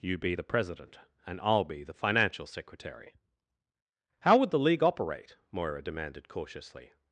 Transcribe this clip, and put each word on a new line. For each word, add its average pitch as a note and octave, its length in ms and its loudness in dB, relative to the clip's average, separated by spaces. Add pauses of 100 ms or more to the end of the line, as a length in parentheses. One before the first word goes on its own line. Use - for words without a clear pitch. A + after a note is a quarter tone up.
You F#2 140 -2
be F2 160 -2
the F2 120 -4
president, F2 540 -4 (280)
and F2+ 160 -10
I'll G#2+ 220 4
be D2+ 180 -8
the D2 100 -14
financial G#2 540 0
secretary." - 680 -14 (1040)
"How G#3 180 8
would B3+ 140 2
the C#3 120 2
league D#3+ 200 4
operate?" E2+ 520 0 (140)
Moira D#2 320 -4
demanded D#2 460 -8
cautiously. C#2+ 640 -12 (200)